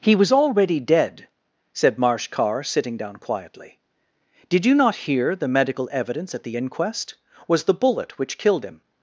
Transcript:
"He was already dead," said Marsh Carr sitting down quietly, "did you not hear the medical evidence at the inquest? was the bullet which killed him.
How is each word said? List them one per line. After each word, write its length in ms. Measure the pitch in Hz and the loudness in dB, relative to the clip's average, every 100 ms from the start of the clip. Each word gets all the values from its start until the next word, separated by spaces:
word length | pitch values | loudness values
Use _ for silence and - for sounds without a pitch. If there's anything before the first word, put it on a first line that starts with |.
"He 140 | 214 | 4
was 160 | 208 202 | 4 4
already 480 | 262 294 202 190 156 | 4 2 2 0 -2
dead," 480 | 120 160 110 - - _ _ _ _ | 2 2 2 -6 -20 _ _ _ _
said 260 | - 143 117 | 0 0 4
Marsh 280 | 123 117 - | 0 0 -4
Carr 360 | - 107 117 | -2 0 -2
sitting 340 | - 156 127 117 | -2 -4 -4 -8
down 200 | 104 104 | -10 -12
quietly, 600 | - 104 87 - 76 _ _ _ _ _ _ _ _ | -6 -6 -6 -20 -20 _ _ _ _ _ _ _ _
"did 160 | 180 | 0
you 80 | 208 | 4
not 340 | 285 254 - - | 4 4 0 -2
hear 280 | 131 127 | 0 0
the 120 | 180 135 | -2 0
medical 400 | 131 135 131 127 | 0 0 -2 -6
evidence 420 | 139 113 123 180 | -4 -4 -6 -8
at 100 | - | -10
the 140 | 123 | -8
inquest? 600 | 117 127 - 190 226 - - _ _ - | -8 -6 -4 -4 -4 -12 -16 _ _ -2
was 160 | 165 | 0
the 100 | - | 0
bullet 420 | 185 262 170 90 - | 2 2 0 -6 -8
which 220 | 135 - | -8 0
killed 260 | 208 175 | 0 0
him. 160 | 98 80 _ _ | -4 -16 _ _